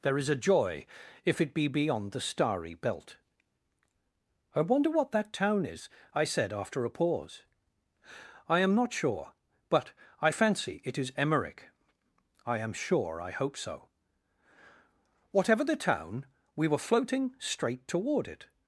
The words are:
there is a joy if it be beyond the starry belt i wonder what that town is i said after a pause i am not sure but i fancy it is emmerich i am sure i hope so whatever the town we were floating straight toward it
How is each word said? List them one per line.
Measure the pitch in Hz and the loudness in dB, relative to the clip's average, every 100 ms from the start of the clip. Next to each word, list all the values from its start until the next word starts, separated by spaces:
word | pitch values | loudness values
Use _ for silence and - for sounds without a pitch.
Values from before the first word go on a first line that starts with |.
there | 143 139 | 2 0
is | 139 | 0
a | |
joy | 139 185 180 101 76 - - - - | 0 4 4 4 -2 -10 -20 -20 -4
if | - - | -2 2
it | 151 | 0
be | 165 147 | 2 0
beyond | 139 151 113 101 | 2 0 0 -2
the | 113 | -6
starry | - - 127 95 82 | -6 2 2 2 -4
belt | 85 123 85 - - _ _ _ _ _ _ _ _ _ _ _ _ _ | -4 -4 -4 -10 -20 _ _ _ _ _ _ _ _ _ _ _ _ _
i | 147 | -2
wonder | 165 269 302 | 2 2 4
what | 320 269 | 2 0
that | 214 214 | -2 -2
town | - 202 208 | -2 0 0
is | 143 85 - - - | -2 -6 -16 -20 -6
i | 151 | -2
said | 151 - 101 | 0 0 -2
after | 104 95 135 | -4 -6 -4
a | 117 | -4
pause | - 170 123 73 - _ _ _ _ _ _ - - - - - | 0 0 0 -6 -18 _ _ _ _ _ _ -20 -20 -20 -20 0
i | 170 | 2
am | 190 | 4
not | 208 240 | 2 0
sure | - 143 92 - _ _ _ _ | 0 -2 -2 -8 _ _ _ _
but | 156 - - - _ | 0 0 -20 -20 _
i | 156 | 0
fancy | - 220 - - - | 4 2 2 -4 -8
it | 127 139 | -8 -4
is | 131 | -6
emmerich | 135 147 151 82 - - _ _ _ _ _ _ _ | 0 2 2 0 -10 -20 _ _ _ _ _ _ _
i | - 113 | -4 -4
am | 113 | -4
sure | - - 170 87 82 | -6 0 0 0 -6
i | 90 | -8
hope | - 135 - | -4 -4 -4
so | - 73 - _ _ _ _ _ _ _ - - _ _ _ _ _ | -10 -10 -14 _ _ _ _ _ _ _ -20 -20 _ _ _ _ _
whatever | 196 185 220 | 2 4 2
the | 294 311 | 2 0
town | - 95 80 113 - _ _ | 0 0 -2 -10 -10 _ _
we | - 156 | -2 0
were | 147 | 0
floating | - 233 247 262 262 - | 2 0 2 -2 -2 -6
straight | - - 117 127 - | -10 -2 -2 -4 -4
toward | 170 240 277 113 | -2 0 -2 -2
it | 78 - _ | -12 -20 _